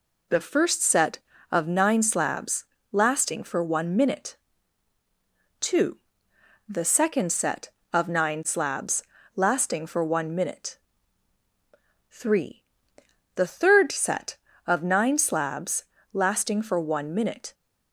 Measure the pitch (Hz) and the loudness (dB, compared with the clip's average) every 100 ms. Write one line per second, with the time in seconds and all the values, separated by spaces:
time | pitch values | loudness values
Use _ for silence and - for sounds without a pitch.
0 | _ _ _ 170 - 285 349 - - 180 | _ _ _ -2 0 0 2 2 2 4
1 | 156 - _ - _ 170 160 180 202 226 | 2 -2 _ -20 _ -2 0 2 4 4
2 | 220 175 147 - - - - _ _ 196 | 2 0 -2 -2 -6 -8 -8 _ _ 2
3 | 220 277 - 156 - 175 170 160 170 190 | 2 2 -4 -6 -4 -4 -2 -2 0 2
4 | 269 - - - _ _ _ _ _ _ | 2 0 -10 -20 _ _ _ _ _ _
5 | _ _ _ _ _ _ - 359 190 - | _ _ _ _ _ _ -2 0 0 -4
6 | _ _ _ _ _ _ - 190 165 - | _ _ _ _ _ _ -10 -4 0 2
7 | 320 294 180 - 151 - - _ _ 170 | 2 0 -2 -2 -4 -6 -12 _ _ -2
8 | 175 170 156 156 156 - 143 135 - - | 0 0 -2 -4 -4 -2 -2 -4 -4 -6
9 | _ _ _ - 190 262 - 165 160 170 | _ _ _ 0 2 2 -2 -4 -4 -4
10 | 160 165 160 165 180 - - - _ _ | 0 -2 -2 -2 -4 -6 -14 -16 _ _
11 | _ _ _ _ _ _ _ _ _ _ | _ _ _ _ _ _ _ _ _ _
12 | _ - 220 208 143 - _ _ _ - | _ -8 0 0 0 -14 _ _ _ -20
13 | _ _ _ - 180 - 359 403 285 - | _ _ _ -2 -2 2 6 6 6 0
14 | - - - - _ _ - 175 180 190 | -2 -2 -6 -18 _ _ -2 0 2 2
15 | 240 294 - 165 139 143 180 - _ _ | 2 0 0 0 -2 -6 -6 -8 _ _
16 | _ 196 190 208 - 208 220 175 156 151 | _ -2 0 0 -2 -4 -2 -2 0 -4
17 | 147 160 156 - - _ _ _ _ | -2 -4 -4 -6 -16 _ _ _ _